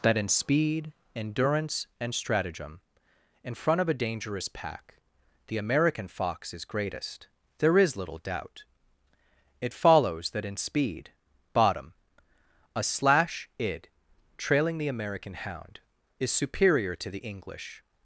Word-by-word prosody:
That 115 -1 +5
in 105 -2 -1
speed, 155 +4 +2 0.2
endurance, 130 +8 0
and 120 0 -4
stratagem, 85 -7 -2 0.6
in 125 - -7
front 160 +8 +2
of 180 - 0
a - - +4
dangerous 110 -7 -4
pack, - - -12 0.5
the 110 - -4
American 125 - +2
fox - - -5
is - - -9
greatest, 100 -3 -6 0.3
there 160 +4 +5
is 185 - +5
little 85 -4 -7
doubt. 80 - -8 1.0
It 125 - -4
follows 135 - +5
that 105 -1 -4
in 100 0 -8
speed, 140 0 -2 0.4
bottom, - - +3 0.8
a - - -1
slash 145 +5 +3
id - - -4 0.5
trailing 155 +3 +2
the 150 - -2
American 105 -6 -6
Hound - - -10 0.4
is 130 -2 0
superior 145 - +3
to - - -7
the 100 +4 -10
English. 100 -5 -11
120 Hz, 130 wpm, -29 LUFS, 100-150 Hz, 1.0 s, That